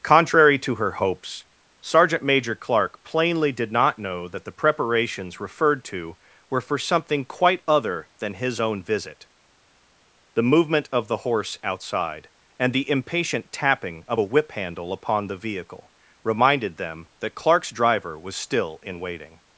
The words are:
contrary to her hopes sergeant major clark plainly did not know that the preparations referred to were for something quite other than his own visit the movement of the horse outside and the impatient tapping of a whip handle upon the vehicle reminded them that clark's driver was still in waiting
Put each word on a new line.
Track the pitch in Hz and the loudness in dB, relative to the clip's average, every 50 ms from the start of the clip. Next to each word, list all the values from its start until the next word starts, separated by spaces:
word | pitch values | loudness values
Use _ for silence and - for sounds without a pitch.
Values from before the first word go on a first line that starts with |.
| - | 8
contrary | - 151 160 170 165 - 165 156 147 143 | 8 8 8 8 6 6 8 8 8 6
to | 131 - 139 120 | 4 0 -4 -2
her | 101 110 98 90 | -2 -2 -4 -2
hopes | - 104 95 90 - - - - - - _ _ _ _ _ _ _ | 0 -2 -2 -2 -4 -8 -14 -14 -14 -16 _ _ _ _ _ _ _
sergeant | - - - 160 175 165 165 - - | -8 4 6 6 6 6 2 -2 0
major | 139 139 135 120 117 110 | 2 2 2 2 -2 -6
clark | - - - 123 107 95 90 - _ _ | -6 -2 0 2 2 2 0 -4 _ _
plainly | - - 160 165 170 170 165 156 147 | -4 0 0 0 2 0 0 0 0
did | 127 113 117 104 | 0 -2 -4 0
not | 110 120 127 147 - - | 2 2 2 2 2 -2
know | 104 95 90 90 87 | -6 -6 -6 -6 -8
that | 90 87 95 _ | -8 -10 -10 _
the | 110 | -12
preparations | - - - 156 156 - 131 117 117 113 117 117 - - 95 90 85 - | -8 2 2 2 2 2 -2 0 2 0 0 -2 -6 -10 -10 -12 -10 -12
referred | 104 92 - - 160 147 147 135 - | -12 -12 -4 0 2 2 2 0 -4
to | - 104 90 85 82 80 _ _ _ _ _ _ _ | -10 -8 -8 -8 -10 -14 _ _ _ _ _ _ _
were | 135 127 | -4 -4
for | - - 147 135 | -2 -2 -6 -4
something | - - 185 165 - - 156 143 131 | 0 0 0 0 0 0 -4 -4 -4
quite | _ - - 180 175 185 170 _ | _ -4 2 2 2 2 0 _
other | - 151 147 113 104 90 82 78 _ _ | 2 2 2 2 0 -6 -6 -8 _ _
than | _ 110 104 95 | _ -8 -8 -6
his | 92 127 127 120 113 | -6 -6 -6 -2 -2
own | 113 113 107 98 | -2 -2 -2 -4
visit | 85 - 107 101 - 78 76 _ - _ _ _ _ _ _ _ _ _ _ _ _ _ _ _ _ _ _ _ _ _ _ | -2 -2 -2 -2 -2 -8 -16 _ -20 _ _ _ _ _ _ _ _ _ _ _ _ _ _ _ _ _ _ _ _ _ _
the | 117 117 | 0 2
movement | 123 147 165 156 147 160 151 139 - | 4 4 4 4 2 0 0 0 0
of | - 123 113 | -2 -2 -2
the | 104 117 | -2 -6
horse | 104 - 127 117 107 98 - - - - | -4 -2 -2 -2 -2 -2 -4 -10 -8 -6
outside | 101 92 - - - - 95 85 80 78 78 - _ _ _ _ _ _ | -6 -6 -6 -8 -6 -4 -4 -4 -4 -6 -10 -16 _ _ _ _ _ _
and | - 127 127 120 | -2 -2 0 0
the | 139 139 - | -2 -2 0
impatient | 143 135 127 - 170 175 165 - - 117 - _ | -2 -2 -2 -4 -4 -4 -4 -2 -4 -6 -6 _
tapping | - - 151 139 135 - - 90 82 80 85 | -10 -2 0 0 0 0 -2 -10 -10 -12 -8
of | - 120 | -4 0
a | 113 104 | 0 0
whip | 98 117 151 151 - - | 2 2 0 0 0 -8
handle | 107 95 87 82 90 87 87 95 | -8 -8 -6 -6 -8 -6 -6 -8
upon | - - - 110 104 101 | -6 -2 -2 -2 -2 -2
the | 95 101 | -4 -8
vehicle | 87 104 113 104 92 82 - - - - _ _ _ _ _ _ _ _ | -8 -6 -6 -6 -6 -10 -12 -16 -20 -20 _ _ _ _ _ _ _ _
reminded | 110 110 107 123 135 143 139 117 95 82 | -2 2 4 4 4 4 2 -2 -6 -6
them | 82 92 82 80 82 82 _ _ _ | -8 -10 -10 -10 -14 -16 _ _ _
that | 110 113 _ | -10 -8 _
clark's | - - 156 165 175 170 - | -2 2 2 2 4 2 -4
driver | 123 117 117 120 113 101 - 85 80 | -2 2 2 4 2 2 -2 -8 -12
was | 78 82 95 95 | -10 -12 -10 -10
still | - - - 139 120 95 80 78 - - | -10 -6 -2 -2 0 0 -2 -6 -10 -12
in | 101 90 87 | -12 -10 -8
waiting | 90 90 87 80 78 78 82 80 _ _ _ | -8 -8 -8 -10 -12 -18 -20 _ _ _ _